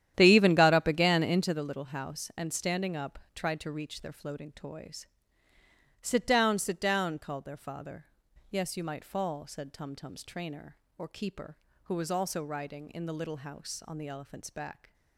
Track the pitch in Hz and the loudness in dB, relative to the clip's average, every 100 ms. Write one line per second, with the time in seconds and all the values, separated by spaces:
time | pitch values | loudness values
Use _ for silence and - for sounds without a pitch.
0 | _ - 185 214 196 165 160 160 165 156 | _ 8 10 12 10 8 8 8 2 2
1 | 175 170 143 175 185 156 147 139 135 139 | 4 4 4 2 2 -4 -4 -6 -8 -8
2 | 135 156 - - 165 - 185 180 190 160 | -8 -10 -12 -8 -6 -4 -2 -2 -2 -4
3 | 139 - - - 165 156 156 151 151 - | -8 -10 -20 -6 -4 -4 -6 -8 -8 -10
4 | 156 - 147 143 151 - 147 156 - - | -14 -12 -10 -10 -14 -14 -14 -14 -14 -16
5 | - _ _ _ _ _ _ _ _ _ | -18 _ _ _ _ _ _ _ _ _
6 | - 247 - 240 220 208 - 175 196 196 | 0 0 4 4 4 2 -2 -2 0 2
7 | 180 156 - 139 135 143 - 139 139 127 | 0 -4 -8 -10 -10 -14 -12 -12 -12 -14
8 | _ _ _ - _ 196 180 - 165 151 | _ _ _ -20 _ -4 -4 -6 -8 -8
9 | - 196 190 147 - - 139 - 143 139 | -8 -4 -4 -6 -10 -12 -12 -10 -12 -10
10 | 135 - - 180 175 147 - _ _ - | -12 -14 -12 -10 -8 -10 -16 _ _ -14
11 | 165 - 202 - - - _ _ - 175 | -14 -8 -8 -8 -16 -18 _ _ -6 -4
12 | 160 180 190 175 147 147 143 147 151 165 | -2 -2 -2 -4 -6 -8 -8 -12 -12 -8
13 | 165 156 160 156 139 147 - - - 156 | -6 -6 -6 -8 -12 -14 -12 -12 -10 -10
14 | 147 139 139 - - - 147 - _ _ | -8 -10 -12 -16 -14 -12 -12 -14 _ _
15 | _ | _